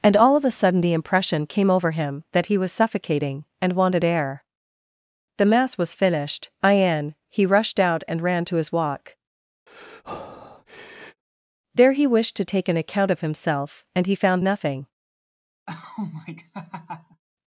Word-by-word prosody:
And 205 -1 +6
all 245 +6 +7
of 295 - +1
a 260 - +2
sudden 185 -5 +2
the 175 -1 +1
impression 165 -1 0
came 195 +6 0
over 185 -3 +2
him 150 -2 -5
that 175 -1 +1
he 205 -1 +1
was 185 -2 -2
suffocating 155 -10 -2 0.2
and 185 -1 0
wanted 185 -2 +1
air; 150 -5 -1 0.9
the 200 - +3
mass 245 +4 +3
was 175 -2 -1
finished; 155 -7 -1
i.n 175 -7 +2
he 205 -2 +1
rushed 200 +2 +2
out 175 -4 +2
and 165 - -5
ran 175 -1 0
to 175 -1 -4
his 160 -2 -2
walk; 160 -4 -4 2.6
there 255 +2 +7
he 285 +2 +2
wished 230 -3 +1
to 200 - -1
take 185 0 -3
an 175 - +1
account 195 +4 -1
of 180 - 0
himself 155 -3 -4
and 180 -1 0
he 195 - +1
found 185 -2 +1
nothing. 150 -9 -3
180 Hz, 150 wpm, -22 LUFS, 160-200 Hz, 2.6 s, all